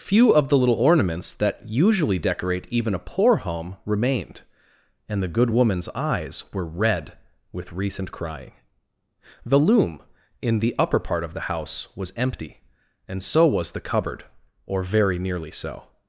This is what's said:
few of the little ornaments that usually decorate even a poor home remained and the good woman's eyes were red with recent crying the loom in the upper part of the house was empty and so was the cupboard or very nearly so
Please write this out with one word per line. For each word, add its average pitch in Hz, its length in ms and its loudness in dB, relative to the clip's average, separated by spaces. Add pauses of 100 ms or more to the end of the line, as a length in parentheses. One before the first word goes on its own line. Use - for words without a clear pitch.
few 226 300 4
of 143 180 4
the 143 80 6
little 123 180 4
ornaments 104 560 2
that - 380 -2
usually 147 480 2
decorate 90 520 -2
even 110 260 0
a 90 40 -4
poor 214 380 2
home 87 480 -6
remained 107 560 -2 (680)
and 101 140 -2
the 95 60 -2
good 113 240 2
woman's 107 400 2
eyes 113 640 -6
were 92 120 -4
red 85 520 -2 (340)
with 85 220 -10
recent 95 360 -4
crying 78 440 -10 (920)
the 135 140 4
loom 151 420 4 (400)
in 113 180 2
the 117 180 2
upper 147 220 2
part 85 240 -2
of 82 100 -10
the 82 80 -8 (100)
house - 460 -6
was 95 180 -6
empty 120 460 -6 (480)
and 95 120 -6
so 165 240 4
was 98 260 0
the - 100 -8
cupboard 85 420 -4 (420)
or 95 180 -2
very 95 360 2
nearly 87 320 -4
so - 380 -8 (180)